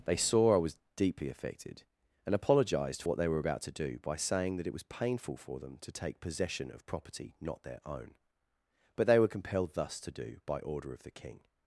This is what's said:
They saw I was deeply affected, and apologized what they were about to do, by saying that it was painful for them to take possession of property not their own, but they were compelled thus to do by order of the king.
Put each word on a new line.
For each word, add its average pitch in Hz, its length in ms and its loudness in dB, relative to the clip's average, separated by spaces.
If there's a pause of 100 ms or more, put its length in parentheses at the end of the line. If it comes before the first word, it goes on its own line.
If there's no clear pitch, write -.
They 90 120 2
saw 113 360 8
I 90 100 6
was 78 160 -2 (160)
deeply 82 340 0
affected, - 540 -10 (420)
and 92 80 2
apologized 90 720 4
what 85 140 2
they 85 100 4
were 80 100 2
about 76 240 0
to 73 80 -8
do, 69 300 -4
by 76 160 -4
saying 92 400 0
that 87 100 -4
it 82 60 -2
was - 100 -10
painful 120 540 -4
for 67 220 -10
them 67 200 -12
to - 140 -12
take - 280 -8
possession 80 500 -4
of 60 160 -18
property - 540 -10
not 78 220 -6
their 62 220 -10
own, 67 320 -8 (800)
but 110 100 2
they 117 120 8
were 110 100 6
compelled 92 460 -2
thus - 260 -4
to - 100 -8
do - 360 -10
by 71 140 -2
order 71 340 -6
of - 80 -18
the 73 80 -14
king. 55 320 -16 (240)